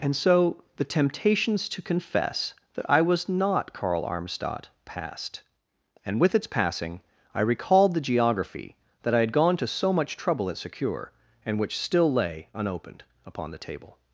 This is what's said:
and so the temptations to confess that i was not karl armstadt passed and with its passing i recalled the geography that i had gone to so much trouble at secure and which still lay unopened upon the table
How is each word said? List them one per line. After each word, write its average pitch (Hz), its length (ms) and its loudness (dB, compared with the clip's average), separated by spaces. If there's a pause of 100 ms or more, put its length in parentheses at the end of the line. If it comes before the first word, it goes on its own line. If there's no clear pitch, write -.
and 143 140 0
so 180 480 4 (140)
the 143 60 -2
temptations 202 840 0
to - 120 -8
confess - 720 -2 (180)
that - 160 -6
i 151 120 6
was 170 280 2
not 190 420 0
karl 87 320 -2
armstadt 85 680 -6 (160)
passed - 560 -10 (640)
and 104 160 -2
with 180 140 4
its - 120 2
passing 87 560 -2 (320)
i 101 80 0
recalled 180 520 4
the 170 60 0
geography 117 760 -2 (240)
that 117 120 0
i 117 60 4
had 113 120 2
gone 165 260 4
to 120 100 -2
so - 240 0
much 170 240 0
trouble 120 340 -2
at 82 80 -6
secure 90 540 -6 (320)
and 107 160 -2
which - 180 -2
still 170 340 2
lay 87 420 -2
unopened 98 500 -6 (220)
upon 78 240 -8
the 78 80 -12
table - 420 -12 (140)